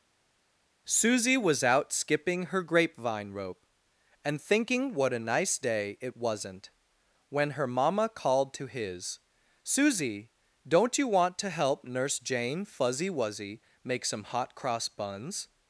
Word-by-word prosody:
Susie 250 +3 +6
was 160 - +2
out - - +4
skipping 180 +5 +1
her 190 +2 -1
grapevine 120 - 0
rope, 95 -2 -10 0.6
and 145 0 -2
thinking 250 - +1
what 130 -2 +1
a 120 - -1
nice 115 +11 +1
day 100 -2 -2
it 125 -2 -8
wasn't, 105 -5 -5 0.6
when 145 +1 0
her 145 0 -2
mamma 130 - +2
called 135 -10 0
to 140 - -8
his: 90 -6 -7 0.5
"Susie, 140 - +2 0.4
don't 220 +10 +5
you 285 -3 +2
want 180 -3 +3
to 200 -2 -2
help 150 -5 0
Nurse 130 +2 -1
Jane 130 +9 -3
Fuzzy 160 +1 -1
Wuzzy 105 - -5 0.2
make 125 0 -3
some 115 -5 -1
Hot 125 0 -4
Cross 115 0 -3
Buns?" 105 - -7
135 Hz, 140 wpm, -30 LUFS, 115-185 Hz, 0.6 s, Susie